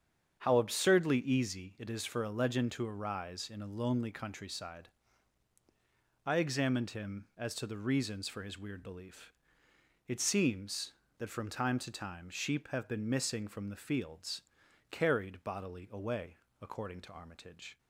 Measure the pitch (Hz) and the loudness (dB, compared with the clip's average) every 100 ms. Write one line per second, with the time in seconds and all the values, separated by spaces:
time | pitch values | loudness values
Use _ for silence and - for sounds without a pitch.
0 | _ _ _ _ 127 123 113 - 185 185 | _ _ _ _ 6 8 6 4 8 8
1 | 160 131 135 131 113 95 92 - 113 113 | 8 4 6 4 2 -4 -10 -10 -6 -4
2 | - 120 107 107 127 120 120 - 117 101 | -2 -2 -2 2 2 4 2 0 -4 -2
3 | 104 98 87 90 - 107 101 104 120 123 | -4 -4 -4 -8 -8 -8 -6 0 2 2
4 | 113 - 107 98 95 - 87 85 85 _ | 0 -4 -8 -8 -10 -8 -8 -12 -16 _
5 | _ _ _ _ _ _ _ _ _ _ | _ _ _ _ _ _ _ _ _ _
6 | _ _ - 160 156 131 135 127 113 107 | _ _ 0 2 2 2 4 2 0 -4
7 | 101 98 101 - 117 - 107 107 110 139 | -6 -6 -10 -8 -6 -4 -6 -4 2 2
8 | 107 101 95 - 98 95 101 95 101 90 | 2 -4 -6 -8 -10 -10 -10 -10 -12 -12
9 | 92 - - _ _ _ _ _ _ _ | -14 -18 -20 _ _ _ _ _ _ _
10 | - 120 - 202 160 95 101 - - _ | -6 0 4 6 6 4 -4 -6 -6 _
11 | _ _ 113 - 107 - 127 123 - - | _ _ -4 -2 -4 0 2 2 -2 -8
12 | 101 87 87 - - 147 - 131 110 113 | -8 -8 -10 -4 0 0 0 -6 -2 -2
13 | 107 131 - 117 104 - 101 101 - 143 | 2 2 2 -2 -4 -6 -6 -6 -2 -2
14 | 82 80 - - _ _ _ _ _ - | -2 -10 -8 -8 _ _ _ _ _ 2
15 | 160 123 95 92 - 95 95 90 95 104 | 4 4 0 -8 -8 -6 -8 -10 -10 -6
16 | 104 120 87 87 _ _ 123 - 104 90 | -2 -2 -4 -14 _ _ -12 -8 -8 -10
17 | 87 90 85 82 90 85 - - | -12 -14 -14 -16 -18 -16 -18 -16